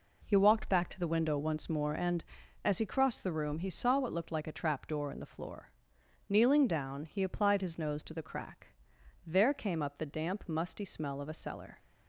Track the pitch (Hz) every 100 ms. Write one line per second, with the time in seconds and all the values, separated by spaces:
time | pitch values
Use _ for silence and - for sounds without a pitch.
0 | _ _ - 196 202 220 - 185 175 -
1 | 170 165 160 147 156 156 - 156 147 151
2 | 175 175 - - - - 208 190 220 -
3 | 269 - 190 160 151 156 185 - 240 277
4 | 262 160 - 160 160 - 165 143 - 151
5 | 143 131 143 - - - - _ _ _
6 | _ _ _ 202 240 294 247 160 135 139
7 | 156 - 190 - 202 202 175 165 151 147
8 | - 160 - 151 - - - _ - -
9 | - - 165 175 240 285 208 165 147 -
10 | 151 156 165 202 - 156 175 - 202 -
11 | 147 139 143 156 - 98 90 - _ _